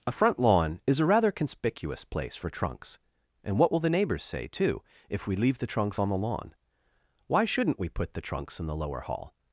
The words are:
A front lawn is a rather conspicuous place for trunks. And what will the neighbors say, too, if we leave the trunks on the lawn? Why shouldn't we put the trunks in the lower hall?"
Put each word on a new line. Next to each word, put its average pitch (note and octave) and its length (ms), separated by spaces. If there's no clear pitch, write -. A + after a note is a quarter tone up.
A A#2+ 40
front A3 300
lawn F2 460
is C3+ 120
a D#3 80
rather G#3+ 240
conspicuous - 760
place - 280
for - 140
trunks. - 500
And G2+ 140
what D#3 120
will E3+ 100
the D#3+ 100
neighbors E3+ 340
say, B1+ 240
too, - 340
if - 180
we F#2+ 80
leave B2 220
the A#2+ 80
trunks G#2 340
on G2+ 100
the G2+ 80
lawn? G#2 380
Why F3+ 180
shouldn't G#3+ 360
we F2 80
put - 260
the E2 60
trunks C#2+ 400
in E2+ 60
the D#2 100
lower D2 240
hall?" - 340